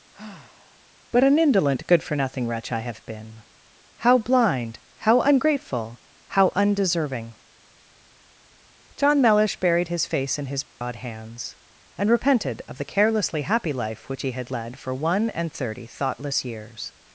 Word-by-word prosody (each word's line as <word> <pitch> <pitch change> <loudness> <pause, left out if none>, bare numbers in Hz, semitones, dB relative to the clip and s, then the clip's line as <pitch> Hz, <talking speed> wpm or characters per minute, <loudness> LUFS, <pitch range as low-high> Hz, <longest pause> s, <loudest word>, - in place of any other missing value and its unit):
But 245 +2 +5
an 280 +3 +6
indolent, 195 - +3
good 175 -2 +6
for 150 - -4
nothing 130 -3 -2
wretch 115 0 -5
I 115 -2 -2
have 115 -2 -9
been! 110 0 -12 0.5
How 245 +2 +5
blind, 215 - +1 0.2
how 230 +3 +4
ungrateful, 265 - +1 0.3
how 195 -1 +4
undeserving!" 170 - 0 1.6
John 290 0 +4
Mellish 215 -3 +4
buried 175 -1 +2
his 170 -2 -1
face 135 +2 -1
in 140 - -5
his 140 +1 -3
broad 120 -3 -9
hands, 115 -1 -9 0.4
and 200 +2 +1
repented 235 - +2
of - - -12
the 145 - -4
carelessly 205 -4 +1
happy 200 - 0
life 115 -2 -6
which 135 -1 -6
he 135 - -1
had 125 0 -7
led 120 0 -6
for 130 0 -5
one 180 +11 0
and 165 -3 -4
thirty 120 -2 -6
thoughtless 140 +2 -3
years. 110 -1 -9
145 Hz, 145 wpm, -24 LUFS, -, 1.6 s, an